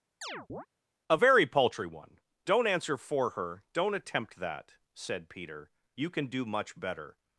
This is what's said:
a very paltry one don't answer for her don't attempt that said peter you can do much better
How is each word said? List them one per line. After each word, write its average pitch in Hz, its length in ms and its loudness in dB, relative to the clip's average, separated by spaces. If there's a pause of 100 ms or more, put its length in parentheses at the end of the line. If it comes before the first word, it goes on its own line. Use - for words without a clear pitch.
(1080)
a 160 80 6
very 233 300 8
paltry 117 420 2
one 80 320 -16 (280)
don't 220 200 4
answer 165 300 0
for 131 340 0
her 90 320 -8 (120)
don't 202 180 0
attempt - 440 -6
that 82 400 -10 (180)
said 90 340 -8
peter 78 420 -14 (240)
you 147 140 -6
can 147 200 -6
do 127 180 -6
much 104 340 -6
better 85 380 -10 (200)